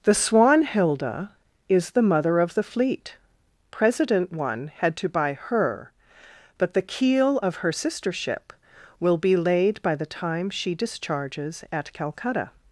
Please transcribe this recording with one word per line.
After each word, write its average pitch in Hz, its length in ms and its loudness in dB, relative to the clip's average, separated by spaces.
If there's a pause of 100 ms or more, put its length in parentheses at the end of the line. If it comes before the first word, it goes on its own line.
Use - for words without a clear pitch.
"The 208 100 4
'Swanhilda' 208 1160 4 (400)
is 185 220 2
the 247 100 2
mother 170 380 4
of 170 160 0
the 214 80 2
fleet, - 540 -4 (520)
President 220 640 0
one 139 440 -6
had 165 200 0
to 190 120 -6
buy 147 240 0
HER, 156 580 -2 (680)
but 180 160 -2
the 190 80 2
keel 262 600 0
of 180 160 -2
her 165 160 -2
sister - 400 -6
ship - 420 -8 (460)
will 175 180 2
be 190 180 2
laid 180 460 0
by 165 140 0
the 151 100 -6
time 175 460 -6
she 180 240 -6
discharges 151 960 -8
at 151 220 -8
Calcutta. 156 580 -6 (200)